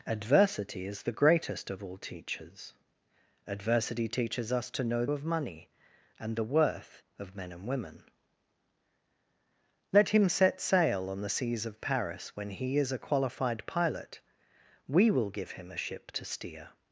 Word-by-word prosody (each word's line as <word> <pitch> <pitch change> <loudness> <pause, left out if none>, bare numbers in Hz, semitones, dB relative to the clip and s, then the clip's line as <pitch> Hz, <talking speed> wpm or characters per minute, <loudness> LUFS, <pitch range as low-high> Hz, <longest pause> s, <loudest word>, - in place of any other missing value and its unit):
Adversity 105 - +3
is 100 0 -8
the - - -1
greatest 150 +8 +3
of 95 +1 -7
all 95 -1 -8
teachers; 95 - -9 0.7
adversity 115 +3 0
teaches 120 0 -2
us 125 0 -1
to 130 - -2
know 120 0 0
of 145 0 -2
money 150 - -3 0.5
and 110 0 -4
the 115 - 0
worth 150 +6 +1 0.2
of 95 -2 -10
men 95 -2 -8
and 90 +3 -12
women. 130 -3 -5 1.9
Let 205 +1 +7
him 210 -2 +6
set 185 +1 +4
sail 150 - +3
on 95 +1 -5
the 100 - -4
seas 120 -2 -1
of 110 -1 -9
Paris; - - -3
when 105 -1 -6
he 130 +7 -2
is 135 -2 +1
a 130 - -3
qualified 130 -4 -1
pilot, 170 -2 -2 0.7
we 185 - +6
will 115 - +2
give 100 -1 -7
him 90 0 -12
a 85 - -3
ship - - -7
to - - -4
steer. - - -8
120 Hz, 155 wpm, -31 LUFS, 100-145 Hz, 1.9 s, Let